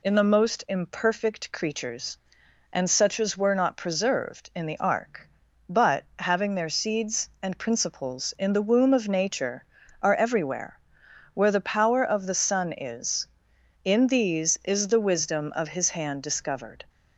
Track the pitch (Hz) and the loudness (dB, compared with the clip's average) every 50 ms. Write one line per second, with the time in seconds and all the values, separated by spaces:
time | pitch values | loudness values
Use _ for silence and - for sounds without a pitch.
0 | - 196 202 208 202 208 208 214 220 233 - - - - 196 185 175 - - - | 2 4 4 4 6 6 6 6 4 2 0 -6 -6 -6 -4 -4 -4 -6 -6 0
1 | - 220 220 - - 220 214 - - - - - - 156 143 - - 123 117 127 | 0 0 0 2 -2 -4 -4 -4 -12 -12 -8 -4 -4 -4 -4 -4 -8 -8 -8 -8
2 | - - - _ _ _ _ _ _ _ _ _ _ _ - 180 185 175 - - | -10 -10 -10 _ _ _ _ _ _ _ _ _ _ _ -4 -2 0 0 4 4
3 | 214 196 - - 220 196 - 185 196 202 196 190 180 - - - - 180 165 151 | 4 4 4 0 -2 -2 0 0 0 2 2 2 0 -2 -2 -4 -6 -4 -2 0
4 | 196 254 247 127 - - - - _ - _ 175 165 156 156 - - 190 131 - | 0 0 0 0 -2 -4 -10 -16 _ -12 _ -6 -6 -6 -4 -2 0 0 0 -2
5 | - _ - - - _ _ _ _ _ _ _ _ - 175 220 240 180 139 - | -4 _ -20 -20 -20 _ _ _ _ _ _ _ _ 0 2 4 4 4 4 0
6 | - _ - - - 180 180 180 208 202 196 185 165 156 - - - 220 214 226 | -4 _ -12 -8 -2 0 0 0 0 -2 -2 -2 -2 -2 -4 -4 -2 -2 -2 -2
7 | 226 214 220 - - - _ _ - 196 180 - - 226 233 226 - - - - | -2 -2 -4 -6 -6 -6 _ _ -8 -8 -6 -4 -2 -2 0 0 0 -4 -6 -6
8 | 139 127 127 127 - - - - 196 196 202 202 208 208 233 247 262 269 269 254 | -8 -8 -6 -6 -8 -8 -6 -4 -2 0 0 0 2 4 4 4 6 6 4 2
9 | 214 208 196 185 190 196 - - 135 123 120 131 _ _ _ _ - - - - | 2 0 0 0 0 -2 -2 -4 -4 -4 -6 -10 _ _ _ _ -20 -20 -10 0
10 | - 196 202 - - 240 247 208 156 135 127 - - - - _ _ _ _ _ | 2 2 4 4 2 2 2 0 0 -2 -4 -6 -8 -12 -14 _ _ _ _ _
11 | - - - - - - _ 196 196 208 196 202 - - - 214 214 226 240 254 | -20 -20 -20 -20 -20 -10 _ 2 2 4 4 2 -2 0 0 2 4 4 4 2
12 | 262 - 214 202 190 185 185 - - - 202 185 180 170 - - 139 123 117 120 | 2 0 0 -2 -2 -2 -2 -2 0 0 0 -2 -2 -4 -6 -6 -8 -8 -8 -8
13 | - - - - - - _ _ _ _ _ _ _ _ _ _ _ 185 196 233 | -6 -6 -6 -6 -6 -8 _ _ _ _ _ _ _ _ _ _ _ 2 4 4
14 | 262 247 262 254 220 185 165 160 160 160 - - - 220 202 202 202 190 233 226 | 4 4 4 2 2 2 0 0 0 0 -2 -2 -2 -2 -2 -2 0 2 2 2
15 | 208 196 180 160 160 - 165 151 151 147 - - 165 151 - 180 175 - - 170 | 4 2 0 0 0 -2 -2 -4 -4 -4 -4 -4 -6 -4 -4 -2 -2 -2 -2 -2
16 | 156 147 139 139 131 151 - - - - - - 117 110 113 - - _ _ _ | -4 -4 -4 -6 -6 -6 -6 -4 -4 -4 -6 -6 -6 -14 -16 -20 -20 _ _ _
17 | _ _ _ | _ _ _